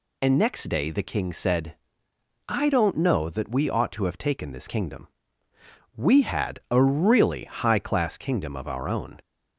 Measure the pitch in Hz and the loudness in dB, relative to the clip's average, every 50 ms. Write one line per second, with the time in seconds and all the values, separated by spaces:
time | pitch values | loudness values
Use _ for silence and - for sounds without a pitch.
0 | _ _ _ _ 135 135 131 147 202 - - - - - 90 76 73 78 80 101 | _ _ _ _ 2 2 4 4 2 0 0 -4 -4 -2 -2 0 -2 -2 -2 -4
1 | 95 - - 107 92 90 87 - - 101 90 85 78 80 - _ _ _ _ _ | -4 -2 -2 -2 -2 -2 -4 -2 0 0 0 0 -2 -6 -14 _ _ _ _ _
2 | _ _ _ _ _ _ _ _ _ - 196 247 294 294 277 254 214 202 - 139 | _ _ _ _ _ _ _ _ _ -6 -4 0 0 2 4 4 2 2 2 2
3 | 170 180 131 80 78 82 82 110 107 - 123 135 151 - - 113 117 - - - | 2 4 2 2 0 -2 -2 -4 -4 -2 0 0 0 0 0 0 -2 -2 -2 -2
4 | 98 90 85 - - 143 139 - - 73 64 64 - - - 113 95 76 - - | -2 -2 -2 -2 -4 -4 -2 -2 -6 -8 -8 -10 -10 -4 -4 -4 -4 -4 -6 -12
5 | - _ _ _ _ _ _ _ _ _ _ _ - - - _ _ _ _ 110 | -16 _ _ _ _ _ _ _ _ _ _ _ -20 -20 -20 _ _ _ _ -2
6 | 113 170 254 285 233 - 90 76 65 58 - - _ _ 120 127 135 135 139 147 | 2 4 4 4 4 2 0 -2 -2 -2 -6 -12 _ _ 2 4 4 4 2 2
7 | 170 208 240 247 151 90 76 65 55 - - - - 117 113 104 - - - 92 | 4 4 6 6 4 4 2 -4 -8 -12 -10 -2 2 2 2 2 0 0 0 0
8 | 85 82 - - - - 131 104 76 73 71 67 67 73 65 65 67 82 113 104 | 0 -2 -4 -8 -4 -4 -4 -2 -4 -4 -6 -6 -6 -6 -6 -4 -4 -4 -4 -4
9 | 67 65 58 - _ _ _ _ _ _ _ | -6 -10 -16 -20 _ _ _ _ _ _ _